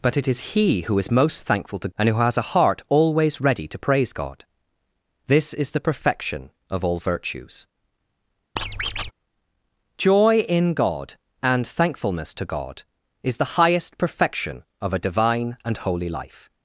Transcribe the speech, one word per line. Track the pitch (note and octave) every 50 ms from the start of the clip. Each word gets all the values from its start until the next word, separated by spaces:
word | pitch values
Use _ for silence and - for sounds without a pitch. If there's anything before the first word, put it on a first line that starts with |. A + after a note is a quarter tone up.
But | - B2 -
it | D3 B2+
is | C3+ B2 - - - -
he | G#3+ G#3+ G3 B2 F2+
who | E2+ - G#2+
is | G2 F#2+ -
most | A#2 B2 C#3+ D#3+ - - -
thankful | - G#2+ G2+ - - - F#2
to | - F#2+ _
And | - G#2+ A2+
who | A2
has | A2+ A#2+ A#2+ A#2
a | B2 A2 - -
heart | F#3 D#3 A2 F#2+ - - _
always | C#3+ D3+ D#3+ D#3+ D#3 D#3+ D#3 D#3 - -
ready | C3 C#3 B2 - D#2
to | D2 -
praise | - - - C#3 C#3 B2+ -
God. | - - D2 C#2 C#2 _ - _ _ _ _ _ _ _ _ _ _ _ _ _ _ _ _
This | - C3+ D#3 D3 - -
is | - C#3+ -
the | - -
perfection | - D#3+ D3 - - D3 - - - - - C#2 C2 - _ _ _ _
of | F#2+ F2+ F2+
all | F2 F2 E2+
virtues. | - F#2 F2 E2 - - - B1+ B1+ - - - - _ _ _ _ _ _ _ _ _ _ _ _ _ _ _ _ _ _ - - - - - - - - - - - _ _ _ _ _ _ _ _ _ _ _ _ _ _ _ _ _
Joy | - - F#3+ G3 G3+ G#3+ A3+ A3 A3+ - -
in | F3 E3+ F3 F3 E3
God | - B2 F#2+ D#2+ C#2+ C#2+ - - _ _ _ _ _ -
and | B2+ B2+ B2 A#2+
thankfulness | - - - E3+ F3 C#3+ - - G#2 F2+ E2 D#2 - -
to | - F#2+
God | - D#2+ D2 C#2 C2+ C2 - - _ _ _ _ _ _ _ -
is | C3 A#2+
the | - C#3+ - - -
highest | E3 E3+ F3 F3 - - _
perfection | - F#3 E3 - - E3+ - - - - - - - - _ _ _
of | G#2 F#2+ F#2
a | F2+
divine | - G2 F2 G#2+ A2 A#2 A#2 A#2 A#2+ A#2 A#2+ _ _
and | A#2+ A2+
holy | - - G2+ F2+ F2 F2 E2+
life." | E2 C#2+ C2 - - - - _ _ _